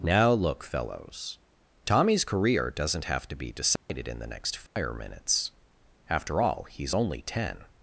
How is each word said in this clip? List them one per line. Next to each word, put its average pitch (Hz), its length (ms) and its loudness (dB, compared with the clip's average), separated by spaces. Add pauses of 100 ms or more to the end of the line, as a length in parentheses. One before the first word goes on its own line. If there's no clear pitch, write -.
"Now 104 300 6
look, 87 300 2
fellows. 50 720 -6 (480)
Tommy's 185 400 4
career 98 460 2
doesn't 76 340 -2
have 67 220 -2
to - 80 -8
be 64 160 -8
decided - 560 -4
in 58 120 -8
the 57 80 -8
next - 300 -8
fire 67 360 -4
minutes... - 580 -4 (580)
after 80 320 0
all, 76 280 2
he's 69 260 -4
only 90 280 0
ten. 80 440 -6 (180)